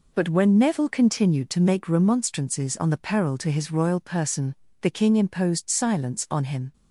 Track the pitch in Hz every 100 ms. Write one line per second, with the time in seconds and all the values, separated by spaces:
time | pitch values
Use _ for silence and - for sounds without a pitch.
0 | _ - 175 170 202 202 269 330 294 -
1 | 233 - 196 147 127 175 180 190 - 165
2 | 190 247 - - 135 - 135 - 165 151
3 | - 208 160 131 165 151 151 160 165 180
4 | - 175 151 - 135 - - _ 170 -
5 | 214 220 196 175 180 170 - - 240 190
6 | 127 - - 151 135 139 131 _ _